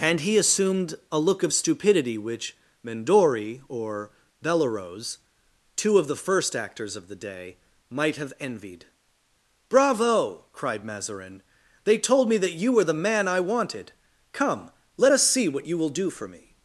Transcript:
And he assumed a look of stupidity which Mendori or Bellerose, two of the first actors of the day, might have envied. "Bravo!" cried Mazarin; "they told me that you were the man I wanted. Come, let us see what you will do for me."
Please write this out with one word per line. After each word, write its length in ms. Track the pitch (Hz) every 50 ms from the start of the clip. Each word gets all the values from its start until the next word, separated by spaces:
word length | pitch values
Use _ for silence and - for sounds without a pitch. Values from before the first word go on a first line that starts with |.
And 200 | 156 160 170 165
he 140 | 143 202 220
assumed 600 | 208 - - - - 196 190 190 190 185 156 - - _ _
a 80 | 165 156
look 240 | 156 180 196 190 180
of 100 | 160
stupidity 680 | - - - 165 156 - - 208 208 170 131 120 113
which 380 | 107 104 113 117 110 - - - _ _ _ _ _
Mendori 800 | - 120 113 113 113 139 190 214 180 151 127 110 107 107 120 135 135
or 440 | _ 135 117 110 110 104 104 104 104 _ _ _ _ _ _
Bellerose, 760 | - 156 170 165 151 123 110 101 92 87 90 107 117 - - _ _ _ _ _ _ _ _ _ _ _ _
two 220 | - - 214 208
of 100 | 190 156
the 80 | 139 139
first 400 | - - - 190 185 151 - -
actors 400 | 123 110 98 - - 113 101 95
of 140 | 107 90 90
the 80 | 101
day, 400 | 90 107 101 95 90 90 90 90 _ _ _ _ _ _ _
might 260 | 120 139 151 156 -
have 160 | 139 151 131 - _
envied. 460 | 147 131 120 104 - 95 90 87 - _ _ _ _ _ _ _ _ _ _ _ _ _ _ _ _
"Bravo!" 760 | _ 226 262 277 277 254 202 233 233 226 202 143 107 90 - _ _ _
cried 320 | - - 131 110 107 101
Mazarin; 580 | 110 107 101 95 - 104 95 92 92 95 95 _ _ _ _ _ _ _ _ _
"they 140 | 202 214 214
told 320 | - - 254 277 254 214
me 80 | 226 208
that 160 | 185 180 170
you 180 | 160 196 254
were 120 | 254 220 180
the 100 | 156 156
man 320 | 156 170 214 226 214 196
I 140 | 185 180 185
wanted. 520 | 180 180 226 240 208 - - 101 90 - _ _ _ _ _ _ _ _
Come, 380 | - - 277 254 156 107 - - _ _ _ _ _ -
let 140 | 208 277
us 160 | 285 254 -
see 220 | - - 254 233 165
what 180 | 135 - -
you 120 | 151 170 165
will 100 | 160 156
do 220 | 131 175 196 170
for 180 | - - 107 92
me." 260 | 87 80 _ _ _ _